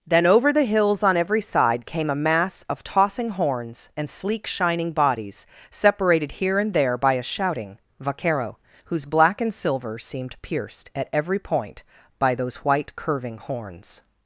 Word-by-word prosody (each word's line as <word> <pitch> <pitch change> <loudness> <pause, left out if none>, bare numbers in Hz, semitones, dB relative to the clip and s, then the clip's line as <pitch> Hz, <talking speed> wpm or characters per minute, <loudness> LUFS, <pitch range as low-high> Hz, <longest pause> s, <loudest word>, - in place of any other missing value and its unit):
Then 170 +1 +4
over 235 +11 +6
the 295 -1 +3
hills 210 -2 +2
on 190 -2 +5
every 205 +6 +1
side 120 - +2
came 155 -2 -4
a 140 - 0
mass 160 +5 +3
of - - -6
tossing 200 +4 +2
horns 130 - -3
and 150 -1 -4
sleek 215 +2 +1
shining 170 -2 0
bodies, 120 -10 0 0.2
separated 180 -8 +3
here 190 0 -1
and 210 +1 0
there 130 -7 +1
by 135 +1 +3
a 125 -1 -3
shouting 120 - -3 0.2
vaquero, 140 -2 -3 0.3
whose 165 -5 -3
black 160 +5 +4
and 225 -2 -1
silver 120 - 0
seemed 130 0 -3
pierced - - -5
at - - -5
every 175 +6 -1
point 125 - -5 0.3
by 130 -2 +2
those 125 0 -4
white 140 0 -1
curving 125 -7 -5
horns. 100 -4 -6
155 Hz, 165 wpm, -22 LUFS, 130-195 Hz, 0.3 s, over